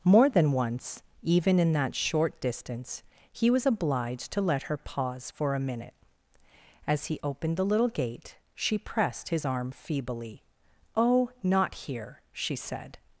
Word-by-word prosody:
More 215 +10 +9
than 170 - +5
once, 125 -2 -2 0.2
even 175 +2 +4
in 165 -2 +4
that 140 -4 +1
short 160 0 +1
distance, 125 0 -5 0.3
he 235 +1 +3
was 255 +2 +3
obliged 135 - 0
to 200 - 0
let 155 -8 +1
her 150 - -3
pause 130 -3 -5
for 145 -2 0
a 135 - 0
minute. 125 -2 -5 0.9
As 150 0 +1
he 155 - -3
opened 145 +3 -2
the 190 +2 +1
little 215 +4 +4
gate, 125 - -5 0.2
she 215 - 0
pressed 215 +1 -2
his 165 -4 -1
arm 125 -2 -1
feebly. 125 -5 -6 0.6
"Oh, 245 +2 +5
not 190 +1 +3
here," 120 -6 -9
she - - -2
said. - - -8
150 Hz, 155 wpm, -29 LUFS, 125-190 Hz, 0.9 s, More